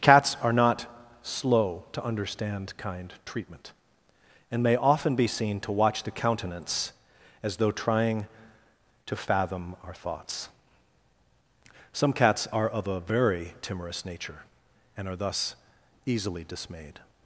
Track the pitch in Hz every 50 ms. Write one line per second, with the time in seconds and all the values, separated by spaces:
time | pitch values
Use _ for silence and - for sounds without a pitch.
0 | - 151 139 143 - - - - - 117 117 123 120 120 113 - - - - -
1 | - - - - - - - - - 131 120 113 107 92 85 87 - - - -
2 | - 120 113 107 101 92 - - 110 104 101 98 95 92 - - - 104 90 90
3 | 90 90 - - _ - - 120 95 - 82 - - - - _ _ _ _ _
4 | _ _ _ _ _ _ _ _ _ _ 123 117 120 120 117 120 123 135 147 151
5 | - 156 131 117 123 110 - - 117 107 104 101 - - 101 101 107 110 - -
6 | - 107 - - - 117 117 110 - 90 87 87 78 - - - - - - _
7 | _ _ _ _ - - _ _ - 107 95 - 113 107 101 - - 117 110 113
8 | 113 113 110 110 104 - - - - - - _ _ _ _ _ _ _ _ _
9 | _ - 107 - - - 104 95 92 87 95 90 87 87 90 - - 95 - -
10 | - 87 80 76 - - - - - - _ _ _ _ _ _ _ _ _ _
11 | _ _ _ _ _ _ _ _ _ _ _ _ _ - - - - _ - -
12 | 151 143 135 - 127 110 107 - - - - 113 110 110 110 110 92 98 95 92
13 | 87 85 110 120 127 110 92 87 85 85 - - - - 98 90 87 85 85 -
14 | - 95 87 85 - - 78 76 - _ _ _ _ _ _ _ _ _ _ -
15 | 98 95 92 90 101 98 85 - - - - _ _ _ _ _ _ _ _ _
16 | _ 135 123 110 95 101 87 85 80 80 90 - - - 92 82 76 73 - -
17 | - _ _ _ _